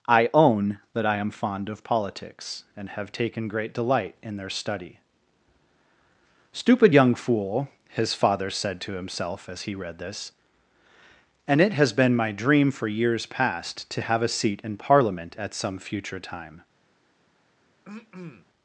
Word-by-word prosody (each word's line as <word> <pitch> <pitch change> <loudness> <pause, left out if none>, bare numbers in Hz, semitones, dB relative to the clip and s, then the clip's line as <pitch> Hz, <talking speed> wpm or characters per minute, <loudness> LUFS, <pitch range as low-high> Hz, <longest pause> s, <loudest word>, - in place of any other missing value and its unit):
I 115 0 +6
own 105 -10 +5 0.2
that 115 -1 -1
I 105 -1 +2
am 105 +1 -3
fond 100 -2 -6
of 105 0 -10
politics, 110 -5 -5
and 100 -1 -12
have 105 -1 -9
taken 115 -1 -4
great 110 +1 -5
delight 125 +2 -1
in 110 -3 -9
their 95 -1 -9
study 95 -2 -6 1.6
("Stupid 235 - +6
young 130 -4 +8
fool!" 115 +4 -2 0.2
his 115 -1 -1
father 95 -1 +1
said 95 -2 -4
to 105 - -7
himself 95 0 -7
as 90 -1 -9
he 105 - -6
read 85 -4 -10
this) - - -9 1.2
and 145 +4 +6
it 200 +2 +4
has 145 -6 +4
been 125 +2 +4
my 110 -2 +1
dream 140 +7 +4
for 120 -4 -5
years 115 +1 0
past - - -3
to - - -5
have 115 +1 0
a 115 - +2
seat 115 -3 -1
in 110 -2 -6
Parliament 105 -12 +3
at - - -8
some 95 -2 -5
future 95 0 -8
time. 85 -1 -13
110 Hz, 150 wpm, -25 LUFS, 100-120 Hz, 1.6 s, young